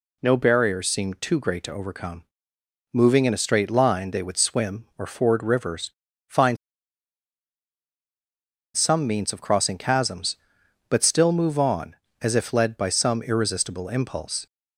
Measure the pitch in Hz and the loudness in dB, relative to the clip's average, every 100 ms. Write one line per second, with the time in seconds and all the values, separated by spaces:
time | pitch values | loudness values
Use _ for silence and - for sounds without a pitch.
0 | _ _ 123 127 123 120 113 92 - - | _ _ 0 4 4 4 2 -2 -4 -4
1 | 98 185 - 165 117 90 - 101 95 - | -4 -6 -4 -2 -2 -4 -8 -10 -10 -10
2 | 90 82 _ _ _ _ _ _ _ 123 | -12 -12 _ _ _ _ _ _ _ 4
3 | 120 135 127 101 - 107 101 117 131 92 | 6 6 2 0 0 0 2 2 2 2
4 | 95 95 90 - - 127 104 101 - - | -4 -6 -6 -2 -2 0 -4 -8 -14 -12
5 | 98 - 120 113 110 120 90 82 - _ | -12 0 2 2 2 -2 -2 -10 -12 _
6 | _ _ _ - 127 117 _ _ _ _ | _ _ _ 2 2 0 _ _ _ _
7 | _ _ _ _ _ _ _ _ _ _ | _ _ _ _ _ _ _ _ _ _
8 | _ _ _ _ _ _ _ - - 160 | _ _ _ _ _ _ _ -2 0 2
9 | 131 107 98 101 - 101 - 92 - 131 | 0 -2 -4 -8 0 2 2 -4 0 0
10 | 127 92 - - _ _ _ _ _ 120 | 0 -4 -8 -10 _ _ _ _ _ 0
11 | - - 170 170 165 147 139 92 76 - | 2 4 4 2 0 0 0 0 -6 -16
12 | _ _ 117 117 - 120 113 113 95 - | _ _ 0 0 2 2 0 0 -2 0
13 | 123 117 117 113 104 95 - 92 90 127 | 0 -2 -2 -2 0 -2 -6 -6 -6 -4
14 | 127 80 78 - - _ _ | -4 -6 -8 -10 -12 _ _